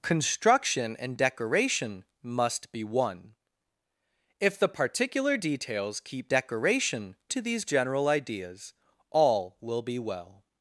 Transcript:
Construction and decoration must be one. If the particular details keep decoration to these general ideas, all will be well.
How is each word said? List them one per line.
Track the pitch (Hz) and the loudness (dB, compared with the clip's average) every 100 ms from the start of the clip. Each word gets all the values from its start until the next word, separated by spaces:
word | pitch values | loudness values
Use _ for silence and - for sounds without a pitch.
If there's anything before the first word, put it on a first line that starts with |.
Construction | - 165 139 - 214 262 - - 117 117 | 0 0 0 2 4 4 4 -2 -4 -6
and | 127 | -8
decoration | 123 131 - 113 170 254 - 123 95 - _ | 0 0 0 0 2 2 -2 -4 -8 -16 _
must | 123 123 120 - - | -6 0 0 0 -8
be | 117 | -8
one. | 107 117 120 90 101 _ _ _ _ _ _ _ _ _ _ _ | -2 0 0 -4 -16 _ _ _ _ _ _ _ _ _ _ _
If | 196 - | 0 2
the | 190 | 0
particular | - 127 - 262 269 277 | 2 -2 0 -2 0 0
details | 277 160 139 - 107 101 104 | 0 0 -4 -2 -4 -2 -6
keep | - 131 - | -10 -10 0
decoration | 131 - 113 147 262 - 120 98 - _ | 0 0 0 2 2 0 -4 -8 -14 _
to | 262 | -4
these | 226 233 | -2 -4
general | - 143 127 139 143 | 0 2 2 2 2
ideas, | 147 120 104 90 92 - _ _ _ _ | 2 0 -6 -6 -12 -18 _ _ _ _
all | 156 147 107 92 _ | 4 4 4 -2 _
will | 117 117 | -4 -4
be | 117 123 | -2 -4
well. | 110 92 87 98 _ _ | -4 -6 -10 -20 _ _